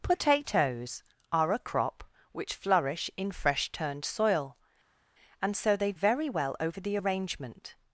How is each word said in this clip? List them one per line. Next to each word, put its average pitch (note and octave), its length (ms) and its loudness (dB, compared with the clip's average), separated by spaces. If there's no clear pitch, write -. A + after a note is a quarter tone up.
Potatoes E3+ 1000 0
are D#3+ 220 2
a A#3+ 60 0
crop - 440 -2
which - 240 -6
flourish E3 640 0
in G3 140 -4
fresh - 400 0
turned C#3+ 320 -6
soil, E3 540 0
and G3+ 140 -2
so G#3 220 2
they G3+ 160 0
very B3 380 2
well D3 280 -2
over D#3+ 220 -2
the G3+ 160 -2
arrangement. F#3+ 800 -4